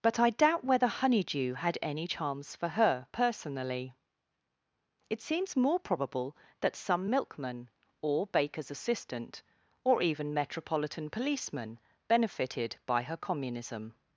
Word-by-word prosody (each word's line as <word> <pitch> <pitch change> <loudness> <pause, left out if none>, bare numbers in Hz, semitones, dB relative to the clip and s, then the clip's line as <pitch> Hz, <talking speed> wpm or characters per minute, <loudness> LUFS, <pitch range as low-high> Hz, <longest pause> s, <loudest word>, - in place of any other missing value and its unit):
But 230 0 +4
I 235 0 +7
doubt 305 +8 +5
whether 255 -1 +5
honeydew 185 - +2
had 170 +6 0
any 155 +3 -3
charms 145 -5 -4
for 170 - -2
her 160 - +3
personally. 130 - -1 1.2
It 220 0 -3
seems 330 +5 -2
more 280 +8 +5
probable 140 - -2 0.2
that - - +1
some 185 +2 0
milkman, 130 - -2 0.3
or 150 +6 +1
baker's 145 -4 0
assistant, 235 +12 -4 0.4
or 255 -1 +5
even 150 -3 +1
metropolitan 150 +1 -2
policeman, 215 - -3 0.3
benefited 185 - +1
by 120 -1 +2
her 160 +5 -5
communism." 120 -6 -5
155 Hz, 125 wpm, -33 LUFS, -, 1.2 s, I